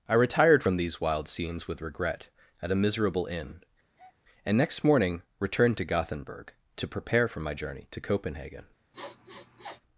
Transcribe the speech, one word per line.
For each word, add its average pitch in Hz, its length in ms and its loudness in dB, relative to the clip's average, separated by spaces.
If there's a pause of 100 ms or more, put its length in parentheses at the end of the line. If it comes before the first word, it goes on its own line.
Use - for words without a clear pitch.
I 117 60 4
retired 147 480 6
from 92 160 2
these 87 240 -2
wild 78 260 0
scenes 85 400 -4
with 82 140 -6
regret 82 460 -6 (340)
at 90 100 -4
a 95 40 2
miserable 101 500 2
inn, 80 360 -8 (840)
and 104 100 2
next - 280 0
morning 98 380 4 (180)
returned 120 380 2
to 92 60 -4
Gothenburg, 82 680 -4 (240)
to - 120 -4
prepare 117 400 0
for - 120 -10
my 76 140 -4
journey 71 360 -10
to - 100 -10
Copenhagen. 73 640 -6 (1300)